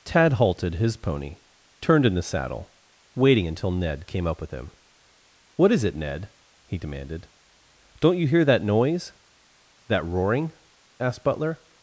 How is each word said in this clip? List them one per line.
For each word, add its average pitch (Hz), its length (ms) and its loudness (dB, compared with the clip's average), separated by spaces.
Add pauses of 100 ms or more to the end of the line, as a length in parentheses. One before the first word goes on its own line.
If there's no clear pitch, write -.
Tad 165 300 4
halted 92 420 0
his 110 220 0
pony 71 420 -6 (420)
turned 156 240 4
in 98 100 4
the 87 80 -2
saddle 64 500 -6 (420)
waiting 123 320 4
until 87 240 -4
Ned 85 360 -4
came 90 200 -4
up 80 140 -4
with 78 100 -10
him. 67 200 -12 (880)
"What 202 160 4
is 156 100 2
it, 95 120 -2
Ned?" 76 360 -8 (340)
he 95 140 -8
demanded. 73 500 -10 (720)
"Don't 175 160 4
you 170 100 0
hear 131 180 2
that 131 180 4
noise?" 120 500 0 (760)
"That 90 160 0
roaring?" 101 480 0 (460)
asked 123 240 -4
Butler. 151 380 -2 (220)